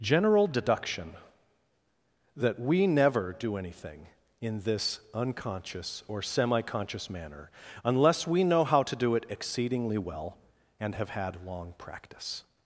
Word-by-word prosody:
General 205 - +6
deduction 120 -10 -1 1.2
that - - 0
we 165 +11 +4
never 140 - +4
do 105 +2 -4
anything 90 -4 -11 0.3
in 110 -2 -5
this 105 0 -1
unconscious 115 -6 -5
or 105 -2 -7
semi 115 +3 +2
conscious 100 -1 -6
manner 75 -6 -12 0.3
unless 155 +7 +5
we 175 +2 +3
know 170 -2 +5
how 150 -2 +5
to 130 - -3
do 120 -1 +1
it 115 - 0
exceedingly 120 -3 -2
well 90 -5 -8 0.4
and 105 -1 -4
have 110 -3 -5
had 95 -3 -6
long 90 -1 -10
practice. - - -10
115 Hz, 135 wpm, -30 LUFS, 95-135 Hz, 1.2 s, General